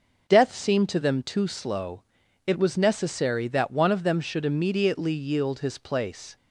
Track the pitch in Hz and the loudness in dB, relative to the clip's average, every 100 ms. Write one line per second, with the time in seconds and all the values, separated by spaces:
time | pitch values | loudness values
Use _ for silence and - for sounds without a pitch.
0 | _ _ _ 202 254 - - 202 202 143 | _ _ _ 6 6 0 0 2 2 0
1 | 143 135 - 202 196 - 123 98 90 90 | 0 0 -2 -2 -2 -4 -6 -6 -6 -12
2 | _ _ _ _ - 175 185 185 202 214 | _ _ _ _ -4 0 0 2 2 2
3 | 180 - 131 120 120 135 123 131 170 202 | -6 -2 -2 0 0 0 0 2 2 2
4 | 175 165 147 160 147 147 180 202 196 - | 0 0 -2 -4 -2 0 0 2 0 0
5 | 165 156 139 147 135 131 139 - - 135 | -2 -4 -2 0 0 -2 -6 -8 -4 -4
6 | 104 - - - _ | -4 -8 -18 -20 _